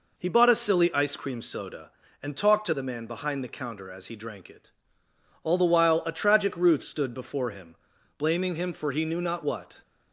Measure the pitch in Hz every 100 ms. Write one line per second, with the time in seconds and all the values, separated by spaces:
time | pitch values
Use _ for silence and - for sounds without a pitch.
0 | _ _ 185 233 240 214 214 180 170 143
1 | 147 - 143 120 - 113 95 85 80 _
2 | _ _ 139 139 208 208 208 139 131 120
3 | 113 113 147 139 127 - 127 101 92 92
4 | - 110 113 101 - - _ _ _ _
5 | _ _ _ _ 156 175 175 170 165 160
6 | 165 160 208 208 190 170 175 151 - -
7 | 131 123 123 143 123 98 82 82 _ _
8 | _ _ 151 170 185 165 180 - 151 135
9 | 160 170 175 170 147 107 87 - _ _
10 | _